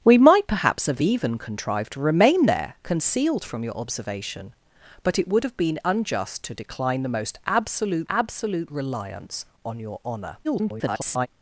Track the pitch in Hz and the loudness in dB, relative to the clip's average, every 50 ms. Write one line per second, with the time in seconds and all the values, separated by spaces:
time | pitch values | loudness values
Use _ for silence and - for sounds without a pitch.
0 | _ 226 240 240 262 302 359 415 403 - 214 180 - 131 - - - - 131 120 | _ 8 8 10 10 10 10 8 4 0 -2 0 2 0 0 0 -2 -2 0 2
1 | 139 190 240 240 - 120 117 113 - - 107 101 - - 104 104 107 - - 139 | 2 2 2 0 0 -2 -2 -4 -6 -8 -10 -6 -4 -2 -2 -2 -4 -4 -6 -2
2 | 139 156 160 170 202 262 339 381 302 180 - 73 76 - - _ - - 175 165 | 0 2 6 6 6 6 6 6 4 4 2 0 -4 -8 -12 _ -6 -4 -4 -2
3 | - - - 247 277 330 311 208 - - - 113 117 117 - 104 117 - - - | -2 -2 -2 0 0 0 0 -2 -6 -6 -8 -6 -6 -6 -6 -6 -8 -6 -8 -8
4 | 107 107 101 98 - - - 95 95 - - _ _ _ _ _ - - - - | -6 -6 -8 -8 -8 -10 -10 -12 -14 -16 -18 _ _ _ _ _ -20 -20 -20 -4
5 | _ 185 - - - 180 196 226 254 254 _ - 175 160 156 151 - 175 190 226 | _ 0 0 0 0 2 2 2 2 0 _ 0 0 0 0 -2 -2 -2 0 0
6 | 220 - - 101 95 - - - - - 113 - 110 - - - 131 127 127 131 | -2 -2 -2 -2 -2 -4 -8 -12 -12 -12 -10 -12 -12 -12 -8 -4 -2 -2 -2 -2
7 | 131 127 120 113 110 - - - _ - 190 233 220 - - - 220 202 180 160 | -2 -2 -2 -4 -4 -6 -10 -8 _ -2 0 0 -2 -2 -6 -6 -4 -2 -2 -4
8 | 165 - 190 220 247 - - - - 214 190 165 170 - 143 143 135 135 127 113 | -4 -2 -2 -2 -2 -4 -6 -8 -6 -4 -4 -4 -6 -6 -6 -6 -4 -4 -4 -6
9 | 101 98 95 98 - - - - - _ _ _ _ 113 110 117 110 107 101 - | -6 -8 -12 -12 -14 -12 -14 -14 -14 _ _ _ _ -10 -8 -8 -8 -10 -10 -8
10 | _ 123 117 107 98 82 - - - 311 285 196 214 208 - - - - - - | _ -8 -8 -6 -8 -10 -12 -8 -4 -4 -2 0 -2 -2 -2 -4 -4 -4 -4 -4
11 | - - - 127 127 - _ _ | -6 -4 -2 -2 -2 -4 _ _